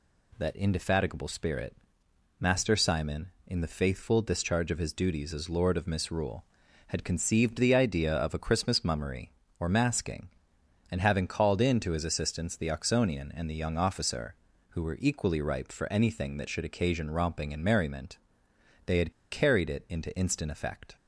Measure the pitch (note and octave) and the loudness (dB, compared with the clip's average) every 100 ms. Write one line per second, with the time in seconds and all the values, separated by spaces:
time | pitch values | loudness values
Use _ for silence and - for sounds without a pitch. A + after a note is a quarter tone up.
0 | _ _ _ - D#2+ - G2 F2+ - F#2+ | _ _ _ -4 -4 0 0 0 2 2
1 | F#2 D2 D2 - E2+ C#2 - - _ _ | 2 -4 -8 -6 -4 -4 -6 -12 _ _
2 | _ _ _ _ F2+ F#2 - G#2+ - D#2+ | _ _ _ _ 2 2 2 2 4 2
3 | D2+ D2+ F2+ _ - F2+ E2 - F#2+ F#2 | -2 -6 -8 _ -6 -4 -4 2 2 2
4 | - A2+ A2 F2 - E2+ E2 E2 D#2+ - | 2 2 2 -2 0 0 0 0 -2 0
5 | F#2 D#2+ D2 D#2 E2 E2+ F2+ E2+ D#2+ D#2+ | 0 0 -4 -8 -2 2 2 2 -2 -4
6 | - E2 D2 A1 _ _ _ - - F2 | -2 -4 -4 -6 _ _ _ -20 -8 -6
7 | - F2 - A2+ A#2 A#2 B2 B2+ B2+ F2 | -2 -2 2 4 2 4 4 6 4 2
8 | D#2 D#2 D2+ E2 - A2+ - - F2 D2+ | 2 2 0 -4 0 0 2 0 0 -2
9 | C#2+ B1 - _ _ _ F2 G#2+ B2 A#2+ | -4 -8 -12 _ _ _ 2 2 2 0
10 | - - - _ _ _ _ _ _ F2+ | -6 -12 -14 _ _ _ _ _ _ 2
11 | G#2 G2 F#2 - G#2 G2 C3 A#2+ F#2 D#2+ | 4 4 0 2 4 6 4 2 0 -2
12 | D#2+ - D#2+ - E2+ - D#2+ D#2 - A#2+ | -2 -2 -4 -4 -8 -4 -4 -2 0 2
13 | G#2+ C#2+ C#2 - D#2+ D#2 D#2 D#2+ F#2+ - | 2 -2 -8 -6 -6 -2 -2 0 0 0
14 | D#2 A#1+ A1+ - _ _ _ - D#2+ D2+ | -4 -4 -8 -12 _ _ _ -4 -4 0
15 | C#3 C#3+ G2 D#2+ D2 C2 - - - G#2 | 0 0 0 0 0 -2 -6 -8 -2 2
16 | A2+ - C#2 C#2+ C2+ - D#2+ - F2 E2+ | 2 0 -6 -6 -6 -6 -6 -2 0 0
17 | D2+ D#2+ F2 D#2+ D2 D2 F2 A2 D#2 C#2 | -2 0 0 -2 -6 -2 2 2 0 -6
18 | C2 - _ _ _ _ _ _ - F2+ | -12 -18 _ _ _ _ _ _ 0 2
19 | D#2+ _ _ - D3 A2+ D2+ C#2 - E2 | 2 _ _ 0 4 4 2 -4 -6 -6
20 | D#2 - F2+ - D#2 D2 B1+ - - - | -4 -2 -2 0 -6 -6 -8 -8 -18 -20